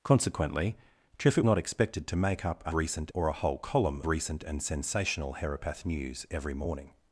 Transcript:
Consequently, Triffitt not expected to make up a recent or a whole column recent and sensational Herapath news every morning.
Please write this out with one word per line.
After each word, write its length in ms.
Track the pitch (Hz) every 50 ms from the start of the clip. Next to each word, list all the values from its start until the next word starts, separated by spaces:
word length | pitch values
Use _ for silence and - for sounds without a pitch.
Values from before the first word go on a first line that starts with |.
| _
Consequently, 720 | - 139 123 - 98 - - 82 71 69 73 82 107 - - - - _ _ _ _ - -
Triffitt 260 | - 147 - 170 131
not 120 | 117 107
expected 480 | 92 80 - - - 113 - - - -
to 80 | - -
make 280 | 87 95 98 95 - -
up 180 | 90 80 - -
a 60 | 80 80
recent 380 | 80 80 78 - 85 78 -
or 160 | - 90 85
a 60 | 78 76
whole 240 | - - 80 69
column 460 | - - - - 139 104 76 71 69 67
recent 380 | 80 80 80 - - 78 - -
and 180 | 80 76 71
sensational 760 | - - 78 71 69 - - 104 98 - - 80 73 69 67 -
Herapath 440 | 85 76 71 - - 82 - - -
news 440 | 87 82 73 67 65 65 - - _
every 240 | 87 76 69 73 67
morning. 380 | 69 76 85 78 69 71 - - _ _ _